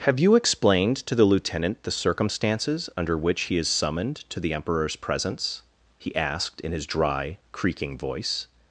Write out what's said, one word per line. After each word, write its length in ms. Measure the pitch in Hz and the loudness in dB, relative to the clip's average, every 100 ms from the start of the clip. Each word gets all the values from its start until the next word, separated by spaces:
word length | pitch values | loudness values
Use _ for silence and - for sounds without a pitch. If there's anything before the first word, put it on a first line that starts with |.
'Have 140 | - 127 | 2 4
you 140 | 180 | 6
explained 640 | 233 - - 104 92 101 135 | 6 4 4 4 6 4 0
to 160 | - | -2
the 120 | 117 | 4
lieutenant 580 | 101 98 - 85 87 113 | 6 6 2 -2 -2 -2
the 80 | - | -6
circumstances 960 | - 92 85 104 - 107 110 - 156 - - | -2 -2 0 -2 0 -2 0 -2 -4 -6 -4
under 180 | 82 | -2
which 260 | 82 82 - | 0 2 0
he 140 | - 87 | 0 0
is 80 | 78 | 0
summoned 560 | - 76 80 113 147 - | -2 -2 -2 -4 -6 -10
to 100 | - | -6
the 120 | 82 | -4
Emperor's 440 | 76 - 82 78 | -4 -2 -2 -2
presence?' 680 | - - - 95 98 - - _ _ _ _ | -4 -4 -2 -2 -4 -8 -8 _ _ _ _
he 160 | - | -6
asked, 440 | 80 76 76 - - | -2 -2 -4 -8 -8
in 100 | 80 | -6
his 160 | 82 71 | -6 -4
dry, 500 | 78 76 69 71 - _ | 0 0 0 -6 -10 _
creaking 480 | - 95 - 69 65 | -2 -2 -2 -8 -6
voice. 480 | 69 67 - - - _ _ | -6 -6 -6 -6 -10 _ _